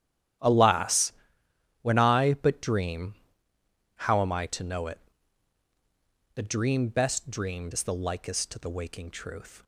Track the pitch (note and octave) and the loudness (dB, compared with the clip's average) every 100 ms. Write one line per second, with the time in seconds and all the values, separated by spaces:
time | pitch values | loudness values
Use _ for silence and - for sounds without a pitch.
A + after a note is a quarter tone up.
0 | _ _ _ _ A#2+ A#2 A2 F2+ F2 - | _ _ _ _ 4 8 8 6 0 0
1 | - _ _ _ _ _ _ _ A#2 A2+ | -2 _ _ _ _ _ _ _ 0 4
2 | A#2 B2 C#3 C#3 C#3+ - - G#2+ F2 E2 | 6 4 2 2 0 0 -2 0 -2 -6
3 | F#2+ G#2 _ _ _ _ _ _ _ _ | -8 -12 _ _ _ _ _ _ _ _
4 | - G#2 F#2+ F2 F2 - F2+ F2+ E2 E2 | 0 2 2 -2 -6 -8 -6 -6 -6 -10
5 | _ _ _ _ _ _ _ _ _ _ | _ _ _ _ _ _ _ _ _ _
6 | _ _ _ - G#2+ A#2 B2 C3+ A#2+ A#2+ | _ _ _ -12 -4 -2 0 0 0 0
7 | C3 - - A2 F#2+ F2 F2 - - F2+ | 0 -2 -8 -6 -6 -6 -8 -6 -4 -4
8 | F2+ F2+ - F2+ - - F2 F2 E2+ - | -4 -6 -6 -6 -6 -8 -8 -8 -8 -10
9 | E2+ - - - - - | -12 -12 -12 -12 -16 -20